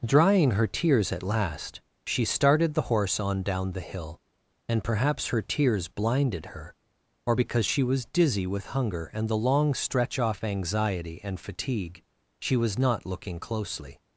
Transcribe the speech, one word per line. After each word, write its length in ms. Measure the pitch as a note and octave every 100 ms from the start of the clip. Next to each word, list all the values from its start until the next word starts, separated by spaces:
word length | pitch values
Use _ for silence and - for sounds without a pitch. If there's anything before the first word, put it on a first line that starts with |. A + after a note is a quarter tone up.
Drying 480 | A#2 C#3+ F3 G3+ C#3+
her 140 | G2+
tears 460 | A2 - E3+ B2+ G2
at 100 | E2+
last, 580 | F2+ A2 F#2 D#2 - - _ _ -
she 180 | -
started 480 | A2+ - C#3 D3+ E3
the 160 | D3 -
horse 320 | A2 G2+ -
on 220 | G2 G2
down 300 | F#2+ F#2 F#2+
the 100 | F2+
hill, 380 | - F#2 D#2 D#2+ _ _ _ _ -
and 140 | A#2
perhaps 460 | - G#2+ C3+ C#3+ -
her 140 | A#2
tears 480 | - - C#3 G#2 E2+
blinded 560 | - A2 C3 C#3 F2+ D2
her, 280 | D#2+ D2+ - _ _ _ _ -
or 100 |
because 320 | A#2 A#2 B2 G#2+
she 160 | -
was 240 | B2 C3 -
dizzy 400 | F3 E3 G2+ F#2
with 200 | G2 -
hunger 440 | C3+ A#2 F2 E2
and 160 | A2 A2
the 80 | A2
long 380 | A#2+ C#3 D3+
stretch 440 | C3+ - B2+ A#2+ -
off 260 | A#2 G#2
anxiety 760 | A2 G2 E2+ G#2+ G#2+ F#2 E2+ D#2+
and 160 | G2+ F#2
fatigue 640 | - F#2 - A#2 E2+ F2 _ _ _ _
she 160 | - B2+
was 220 | A2+ G2+
not 260 | C3 A2+
looking 360 | F#2 F#2 - F2
closely. 580 | - A2 G2+ - C#2+ C#2 _